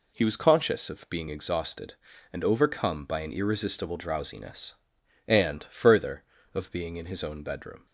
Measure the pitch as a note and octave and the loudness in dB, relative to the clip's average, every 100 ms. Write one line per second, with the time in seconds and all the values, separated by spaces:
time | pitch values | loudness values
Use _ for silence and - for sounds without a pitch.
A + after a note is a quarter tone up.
0 | _ - A2 - - D#3 - - - - | _ 0 0 4 6 6 4 -4 -4 -10
1 | - E2+ D#2 D2+ - E2 - - - - | -6 -6 -6 -6 -2 -2 -2 -10 -12 -16
2 | - - _ F2+ F2 A2+ D3 - F#2+ D#2 | -20 -20 _ -2 2 4 2 2 -2 -4
3 | C#2+ D#2+ D#2 - G2+ G#2 G2+ - F2 E2+ | -4 -6 -4 -4 -2 0 -2 -2 -4 -6
4 | E2 D2+ C#2+ - G1+ - - _ _ _ | -4 -4 -4 -8 -14 -12 -14 _ _ _
5 | _ _ - G#2+ E2 D2 - - A#2+ G#2+ | _ _ 4 4 4 -4 -12 4 6 6
6 | D2 C#2 _ _ _ G2 F#2 F2 E2+ E2+ | 4 -10 _ _ _ -8 -6 -8 -6 -8
7 | E2+ F#2+ D#2 D2+ C#2+ C#2+ - - _ | -8 -6 -6 -8 -8 -8 -10 -18 _